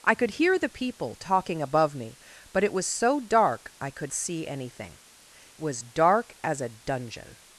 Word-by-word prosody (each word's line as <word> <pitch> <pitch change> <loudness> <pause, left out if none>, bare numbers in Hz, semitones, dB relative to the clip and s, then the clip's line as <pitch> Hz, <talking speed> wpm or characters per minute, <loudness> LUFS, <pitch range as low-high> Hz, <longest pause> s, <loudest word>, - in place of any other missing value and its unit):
I 220 - +6
could 240 -1 0
hear 335 - +4
the 310 -5 -1
people 250 0 -6
talking 185 -3 0
above 150 +1 +3
me, 115 -4 -11 0.4
but 190 - +2
it 205 - +4
was 190 -2 -1
so 250 +5 +2
dark 225 -4 +3
I 140 0 -6
could 140 0 -9
see 165 0 -3
anything 120 - -11 0.6
was 140 -7 -4
dark 170 - +3
as 155 -3 -1
a 120 -3 -5
dungeon. 120 0 -8
160 Hz, 175 wpm, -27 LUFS, 135-220 Hz, 0.6 s, I